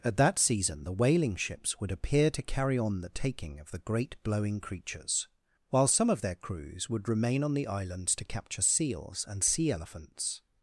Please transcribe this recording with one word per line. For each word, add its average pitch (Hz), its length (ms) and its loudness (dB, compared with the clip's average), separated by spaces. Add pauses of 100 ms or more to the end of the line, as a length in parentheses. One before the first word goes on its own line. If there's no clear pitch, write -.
At 110 140 0
that 156 220 6
season 92 440 2
the 87 100 -4
whaling 127 420 4
ships - 440 -4
would 95 120 -2
appear 147 400 2
to 143 100 -6
carry 135 360 0
on 104 240 0
the 90 80 -10
taking 82 500 -4
of 76 100 -16
the 87 100 -8
great - 440 -2
blowing 104 360 0
creatures, - 680 -6 (420)
while 135 180 6
some 233 220 4
of 208 120 2
their 92 140 -2
crews 80 540 -8
would 110 180 -2
remain 117 360 2
on 147 100 0
the 143 140 0
islands 92 480 -2
to - 100 -8
capture - 380 -4
seals - 640 0
and 101 160 -4
sea 160 280 2
elephants. - 680 -8 (220)